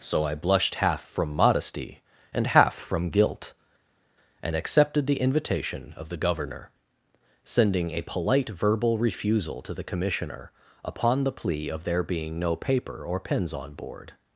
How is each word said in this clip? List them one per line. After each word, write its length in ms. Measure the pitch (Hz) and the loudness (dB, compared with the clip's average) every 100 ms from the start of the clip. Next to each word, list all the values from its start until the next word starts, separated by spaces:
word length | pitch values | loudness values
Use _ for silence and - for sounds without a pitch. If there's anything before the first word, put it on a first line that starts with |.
So 220 | - 80 | 0 0
I 100 | 76 | 0
blushed 480 | 76 87 95 - - | -2 2 4 2 2
half 180 | 95 78 | 2 0
from 320 | - - 78 | -4 -4 -2
modesty 680 | 76 113 87 - - - - _ _ _ | 4 4 6 0 -4 -8 -12 _ _ _
and 140 | 120 113 | -4 4
half 260 | 156 - | 6 4
from 380 | - - 87 85 | 0 -4 -2 0
guilt, 420 | 98 104 - - - _ _ _ _ _ _ _ _ | 4 2 2 -12 -14 _ _ _ _ _ _ _ _
and 140 | - 80 | -4 -2
accepted 500 | - - 147 151 135 | 2 4 4 2 0
the 140 | 143 | 2
invitation 720 | 131 143 - 87 - 78 65 - | 2 0 0 -2 -2 -8 -10 -12
of 140 | 80 | -8
the 80 | 85 | -2
governor; 540 | 87 85 69 65 - _ _ _ _ _ _ _ | 0 0 -4 -8 -14 _ _ _ _ _ _ _
sending 480 | - - 107 92 85 | 0 4 4 4 0
a 180 | 80 - | -2 -4
polite 400 | 95 87 135 123 | -2 2 2 0
verbal 480 | 90 104 110 117 113 | 0 0 2 2 2
refusal 640 | 117 - 104 110 80 64 | 0 0 0 2 0 -6
to 120 | - | -8
the 120 | 87 85 | -8 -4
commissioner, 680 | 92 95 - 76 71 - _ - _ | -2 -2 -2 -6 -8 -14 _ -20 _
upon 380 | - - 117 135 | -12 0 2 2
the 100 | 135 | 0
plea 360 | - 98 76 76 | -2 -2 -2 -2
of 160 | 80 | -4
there 180 | 85 87 | -2 -2
being 380 | 87 85 78 82 | 0 -2 -2 -2
no 160 | 87 85 | 0 0
paper 500 | - 131 - - 76 | 0 -2 -2 -10 -4
or 140 | 90 | -4
pens 340 | - 135 85 | -2 -2 -2
on 200 | 73 71 | -4 -8
board. 400 | 71 65 50 - - _ | -10 -10 -10 -16 -20 _